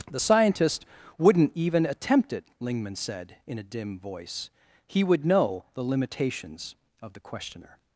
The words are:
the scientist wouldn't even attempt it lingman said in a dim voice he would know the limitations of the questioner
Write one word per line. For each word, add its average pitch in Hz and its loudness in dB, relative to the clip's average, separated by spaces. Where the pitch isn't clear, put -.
the 135 -8
scientist 214 2
wouldn't 165 6
even 165 2
attempt 240 2
it 95 -6
lingman 117 -6
said 90 -10
in 113 -8
a 104 -10
dim 104 -8
voice 90 -12
he 196 -2
would 175 0
know 139 0
the 127 -6
limitations 127 -4
of 107 -16
the - -20
questioner - -16